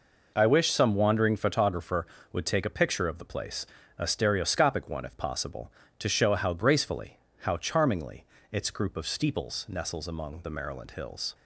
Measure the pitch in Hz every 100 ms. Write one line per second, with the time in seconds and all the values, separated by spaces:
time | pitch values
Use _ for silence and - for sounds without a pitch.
0 | _ _ _ - 110 151 160 - 123 101
1 | 104 107 110 107 104 117 101 87 - 90
2 | - - - 92 - 101 90 - 170 -
3 | 87 80 - - 52 - - - - -
4 | - - 107 101 82 - 147 - - 71
5 | 62 - 73 62 - - 58 _ _ _
6 | 104 - 110 98 92 85 113 147 - 64
7 | 52 - _ _ - 85 - 165 147 92
8 | 67 50 _ _ _ 104 - - 98 -
9 | - - 151 110 62 - - 90 80 82
10 | 80 82 76 78 82 76 71 65 57 -
11 | 62 50 - -